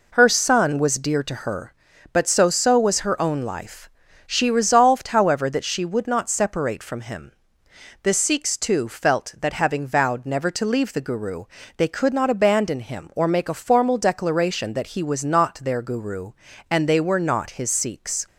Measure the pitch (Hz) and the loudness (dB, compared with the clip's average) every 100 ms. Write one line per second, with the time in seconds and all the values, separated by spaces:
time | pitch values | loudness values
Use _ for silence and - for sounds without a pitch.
0 | _ - 240 - - 247 160 143 147 135 | _ 4 6 4 2 4 4 2 0 0
1 | 147 147 143 131 - 95 - _ _ _ | -2 -2 -2 -6 -6 -6 -10 _ _ _
2 | - 175 170 - 175 - 247 247 220 - | -2 0 2 4 4 4 4 4 4 0
3 | 208 - 160 147 120 87 104 - - _ | -2 -2 -2 -2 -4 -8 -12 -18 -20 _
4 | _ - - - 247 233 220 233 254 262 | _ -20 -6 -2 2 2 4 6 6 4
5 | - 226 190 143 139 143 - - 175 214 | 0 2 4 2 0 -2 -4 -6 -2 -4
6 | 240 240 - - 202 170 135 107 - 120 | -2 -4 -2 -2 -2 0 -4 -4 -10 -12
7 | 113 95 69 _ _ _ _ - - - | -10 -14 -14 _ _ _ _ -20 -20 -4
8 | 196 190 - - - - - 180 117 - | -2 0 0 -2 -2 -4 0 0 -2 0
9 | 156 127 - - 151 - 156 147 139 143 | 2 2 -2 -6 -6 -2 -2 -2 -2 0
10 | 131 123 127 139 175 - 214 254 269 151 | 0 -2 -4 -2 -4 -4 -2 -2 -2 -6
11 | 139 117 104 87 95 - - - 165 - | -6 -6 -6 -8 -12 -20 -20 -4 -2 0
12 | 269 269 262 214 208 214 196 131 113 110 | 0 2 0 2 4 4 0 -6 -8 -12
13 | 78 - 165 175 175 156 - 240 247 247 | -8 -2 0 0 -2 -8 2 2 4 2
14 | 202 180 175 160 175 - 110 117 - 196 | 0 0 -2 0 0 -2 -6 -6 -6 -6
15 | 151 143 143 165 170 - 135 123 120 120 | -4 -4 0 2 2 -2 -4 -4 -4 -6
16 | 107 98 95 _ - - _ 165 151 160 | -6 -8 -10 _ -20 -20 _ 0 2 2
17 | 165 190 165 120 - - 123 - 127 98 | 2 0 0 -2 -4 -8 -4 -2 -4 -8
18 | - - - | -8 -8 -6